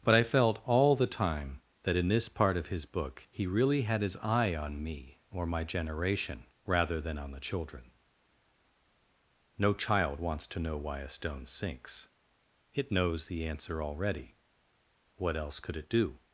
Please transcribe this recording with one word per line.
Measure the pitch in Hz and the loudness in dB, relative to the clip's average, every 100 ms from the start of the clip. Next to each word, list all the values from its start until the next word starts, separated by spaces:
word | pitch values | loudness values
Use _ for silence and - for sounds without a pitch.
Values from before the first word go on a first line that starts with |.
But | - | 6
I | 113 | 6
felt | 117 135 117 107 | 6 4 4 2
all | - 123 143 | 2 6 6
the | 131 123 | 4 0
time | - 90 76 69 65 _ _ | 0 0 0 -6 -10 _ _
that | - | 0
in | 87 87 | 2 4
this | 110 - | 2 0
part | - 101 | 2 2
of | 90 80 | 2 -2
his | 90 | -6
book | 73 92 69 - - | -4 -4 -4 -10 -14
he | - | -4
really | 92 101 135 143 | -2 2 2 2
had | 113 110 | 0 0
his | 101 - | 0 -2
eye | 107 120 110 | 0 2 2
on | 80 76 73 | 0 -4 -4
me | 78 76 65 - _ | -6 -6 -12 -20 _
or | 92 | -4
my | 85 82 | -2 -2
generation | 82 90 80 78 90 98 - 62 - _ | -2 -4 -4 -2 0 0 -4 -8 -14 _
rather | - 90 82 80 | 0 2 4 0
than | 78 76 | -2 -6
on | 71 | -8
the | 67 | -8
children. | - 95 78 65 - _ _ _ _ _ _ _ _ _ _ _ _ _ _ _ _ - | -6 -4 -4 -10 -18 _ _ _ _ _ _ _ _ _ _ _ _ _ _ _ _ 2
No | 101 | 2
child | 101 - 104 78 71 | 2 2 2 2 0
wants | 85 78 - | -2 -4 -4
to | 95 | -4
know | 82 76 | -2 -2
why | 73 71 | -4 -6
a | 69 | -8
stone | - 82 71 65 | -8 -6 -6 -6
sinks; | - 95 65 - - - _ _ _ _ _ _ | -4 -4 -6 -12 -16 -16 _ _ _ _ _ _
it | - 135 | -6 0
knows | 95 87 82 - | 2 2 0 -4
the | 85 80 | -4 -4
answer | 76 - 80 | -6 -6 -4
already | 76 73 101 92 - _ _ _ _ _ _ _ _ - | -4 -2 -2 -2 -8 _ _ _ _ _ _ _ _ -4
"What | 90 78 | -2 -2
else | 73 - | -4 -8
could | - 78 | -8 -8
it | - | 0
do?" | 117 92 69 _ | 0 0 -4 _